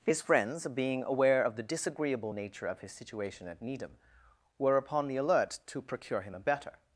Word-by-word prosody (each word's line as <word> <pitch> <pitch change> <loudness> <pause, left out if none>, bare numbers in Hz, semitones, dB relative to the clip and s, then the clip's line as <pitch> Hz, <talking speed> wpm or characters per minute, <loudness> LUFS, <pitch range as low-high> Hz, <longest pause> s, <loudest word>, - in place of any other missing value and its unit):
His 155 -1 +3
friends 165 +2 +3
being 130 -2 -1
aware 135 0 +5
of 115 - 0
the 120 - -6
disagreeable 145 -6 -2
nature 100 -1 -7
of - - -4
his - - -13
situation 100 -5 -8
at 85 -1 -13
Needham, 130 +3 -8 0.6
were 135 0 +5
upon 145 +1 +1
the 135 -1 -3
alert 135 +2 +3
to - - -7
procure - - -5
him 95 -2 -12
a - - -11
better. 145 +8 -1
130 Hz, 190 wpm, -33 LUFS, 110-145 Hz, 0.6 s, aware